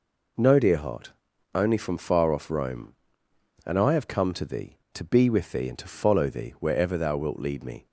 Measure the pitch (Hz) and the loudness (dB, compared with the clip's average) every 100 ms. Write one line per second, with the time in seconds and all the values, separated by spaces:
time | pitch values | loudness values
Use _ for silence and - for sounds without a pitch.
0 | _ _ _ - 123 143 110 82 73 57 | _ _ _ 2 4 6 6 2 -2 -10
1 | - _ _ _ _ 92 107 113 - 85 | -16 _ _ _ _ 0 2 0 -2 -8
2 | - 87 82 73 - 78 67 62 53 _ | 0 2 2 0 -4 -4 -4 -8 -14 _
3 | _ _ _ _ _ _ - 90 113 160 | _ _ _ _ _ _ -4 2 2 2
4 | - - 92 90 76 58 50 _ _ - | -2 -2 -2 -4 -8 -8 -10 _ _ -14
5 | 85 123 123 107 82 65 64 60 - - | 2 4 4 2 -2 -6 -6 -8 -14 0
6 | 107 98 71 60 58 - 78 64 87 87 | 2 4 2 -4 -10 -6 -2 0 0 0
7 | 80 73 76 - 71 69 64 58 _ | -2 -2 -4 -4 -6 -6 -10 -14 _